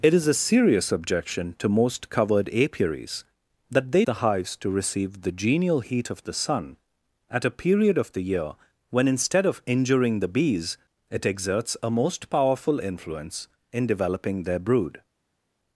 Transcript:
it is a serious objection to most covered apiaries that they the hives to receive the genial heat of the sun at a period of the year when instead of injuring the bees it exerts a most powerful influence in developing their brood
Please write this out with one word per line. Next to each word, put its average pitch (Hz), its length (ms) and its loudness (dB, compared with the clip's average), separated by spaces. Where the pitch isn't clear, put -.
it 156 120 6
is 170 100 4
a 151 80 4
serious 180 580 4
objection 87 680 -2
to 110 100 0
most 113 400 2
covered 104 400 2
apiaries 92 720 -2
that 131 220 0
they 185 140 4
the 117 200 -2
hives 98 320 0
to - 120 -4
receive 95 540 -2
the 92 100 -2
genial 143 480 0
heat 120 280 -6
of - 140 -10
the - 80 -10
sun 92 460 -4
at 120 140 -4
a 131 80 0
period 196 460 2
of 123 160 -2
the 98 80 -4
year 90 320 -4
when 127 180 2
instead 156 360 0
of 165 200 0
injuring 123 560 2
the 92 80 -2
bees 101 480 0
it 107 140 -6
exerts 98 580 -2
a 117 80 -2
most 123 380 -2
powerful 139 500 0
influence 87 720 -8
in 120 140 -2
developing 95 560 -2
their 90 160 -2
brood 95 420 0